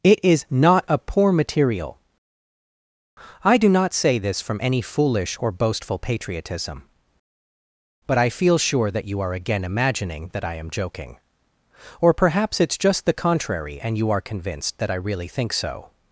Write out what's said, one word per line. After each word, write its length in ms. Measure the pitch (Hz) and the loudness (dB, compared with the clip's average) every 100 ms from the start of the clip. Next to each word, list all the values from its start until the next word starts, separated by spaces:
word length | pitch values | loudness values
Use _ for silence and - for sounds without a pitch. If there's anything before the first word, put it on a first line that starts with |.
It 160 | 185 214 | 4 4
is 220 | 185 160 - | 4 2 2
not 360 | 131 160 185 - | 4 6 4 2
a 100 | 151 | -2
poor 360 | - - 202 | 0 2 4
material! 640 | 175 147 156 135 101 73 - _ _ _ _ _ _ _ _ _ _ _ - - - | 2 0 2 2 0 -6 -12 _ _ _ _ _ _ _ _ _ _ _ -20 -20 -2
I 140 | 190 240 | 4 6
do 100 | 208 | 6
not 260 | 185 185 | 6 2
say 240 | - 160 120 | 2 2 2
this 240 | 98 92 | -2 -4
from 200 | - 107 | -6 -4
any 180 | 127 127 | 0 -2
foolish 580 | - - 147 110 90 - | -2 0 2 2 -2 -4
or 120 | 117 | -4
boastful 460 | 90 113 104 - 95 | 0 -2 -2 -6 -6
patriotism. 840 | - 117 - 85 - - - 69 - _ _ _ _ _ _ _ _ _ _ _ - | -4 -6 -6 -8 -6 -8 -8 -12 -18 _ _ _ _ _ _ _ _ _ _ _ -2
But 140 | 123 | 0
I 100 | 123 | 0
feel 300 | - 180 170 | 2 2 2
sure 320 | - 135 107 | 2 0 0
that 140 | 101 98 | -4 -6
you 140 | 98 | -6
are 120 | 95 | -4
again 300 | 92 90 104 | -6 -4 -4
imagining 680 | 90 101 131 - 95 78 80 | -2 -2 -2 -2 -6 -8 -8
that 100 | 101 | -8
I 120 | 92 82 | -6 -8
am 140 | 80 | -8
joking. 480 | 110 90 - 65 60 _ _ _ _ _ _ - - | -6 -6 -8 -16 -18 _ _ _ _ _ _ -20 2
Or 140 | 170 | 2
perhaps 460 | 160 175 175 214 - | 4 2 2 -2 0
it's 180 | 170 - | -2 2
just 280 | 190 190 - | 0 2 -2
the 80 | |
contrary 680 | - 170 165 - 87 76 71 | 0 0 0 -2 -6 -6 -8
and 180 | 113 110 | -4 -2
you 140 | 110 | 0
are 100 | 101 | 0
convinced 560 | - 104 90 76 - - | -2 -8 -6 -6 -8 -6
that 140 | 101 | -4
I 40 | 92 | -4
really 320 | 98 95 87 | -4 -6 -6
think 240 | - 117 | -4 -4
so. 380 | - 82 57 - _ _ | -4 -6 -8 -16 _ _